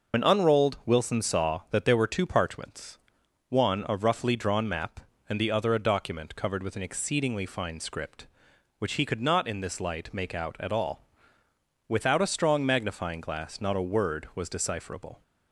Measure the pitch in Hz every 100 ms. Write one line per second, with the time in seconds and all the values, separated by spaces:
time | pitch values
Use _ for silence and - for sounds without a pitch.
0 | _ 117 139 202 170 143 143 131 - 123
1 | - 117 - 90 80 80 - 107 - 117
2 | 113 - 180 - 87 - - - - -
3 | _ _ _ _ _ 127 117 98 - 101
4 | 110 117 120 120 104 104 110 85 80 -
5 | - _ _ 104 110 107 113 113 98 98
6 | - 80 78 - 104 95 95 98 92 -
7 | - 147 135 107 95 - 87 80 - -
8 | 73 - - _ _ _ _ _ 104 -
9 | 143 117 131 175 139 101 95 - 90 82
10 | - 101 92 85 82 - 90 110 80 71
11 | _ _ _ _ _ _ _ _ _ 110
12 | 131 151 196 - 160 147 135 131 104 -
13 | 87 82 82 78 78 - 98 98 90 107
14 | 92 78 - - 85 90 - 85 - 80
15 | - - _ _ _